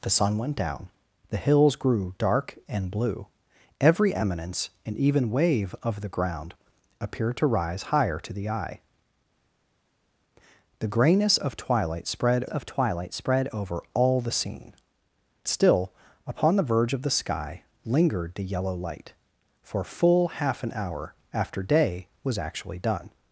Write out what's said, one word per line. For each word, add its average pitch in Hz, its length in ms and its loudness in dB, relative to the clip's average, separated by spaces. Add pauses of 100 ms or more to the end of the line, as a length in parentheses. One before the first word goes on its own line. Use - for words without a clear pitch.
The - 80 -6
sun 104 300 2
went 139 160 -4
down; 78 340 -4 (400)
the 107 80 -2
hills 147 380 6
grew 101 420 0
dark 110 400 0 (100)
and 98 220 -4
blue; 101 380 -4 (520)
every 175 360 6
eminence, 90 560 -4 (120)
and 107 140 -6
even 139 320 2
wave 120 540 0
of 107 180 -2
the 101 80 -6
ground, 87 460 -4 (440)
appeared 120 380 -4
to - 80 2
rise 90 480 -2
higher 101 280 2
to - 120 -12
the 101 160 -6
eye; 107 300 -6 (2000)
the 110 80 -2
grayness 165 500 4
of - 200 -4
twilight 85 500 -2
spread 123 400 0
of - 180 -6
twilight 90 460 -2
spread 131 380 0
over 92 320 -4 (120)
all 127 260 4
the 120 160 -4
scene; - 380 -8 (720)
still, 101 460 4 (320)
upon 160 300 2
the 180 100 2
verge 117 280 2
of 131 100 -4
the 135 100 -2
sky, 80 480 -4 (240)
lingered 113 480 2
the 98 100 -4
yellow 95 300 -2
light 87 400 -8 (480)
for 95 220 -4
full 175 460 2
half - 340 -2
an 120 100 -4
hour 85 400 -6 (180)
after 104 300 -2
day 101 460 2 (160)
was 113 160 -2
actually 85 400 -8
done. 98 320 -2 (200)